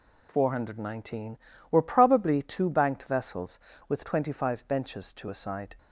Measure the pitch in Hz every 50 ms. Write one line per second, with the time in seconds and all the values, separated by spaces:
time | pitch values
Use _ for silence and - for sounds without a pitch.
0 | _ _ _ _ _ - - 143 135 127 131 123 117 104 110 110 104 104 110 113
1 | 107 - - 110 107 110 113 - _ - - - - _ - 165 160 - - 254
2 | 247 254 269 240 196 160 147 143 139 - - - 190 180 143 160 143 139 135 -
3 | - - 135 127 - - - 90 90 - - - - - - - - _ 147 -
4 | - - - 156 143 156 135 - 139 127 123 120 - - 139 135 127 - - 104
5 | 92 - - - - 101 98 - - 104 98 98 101 - - - _ _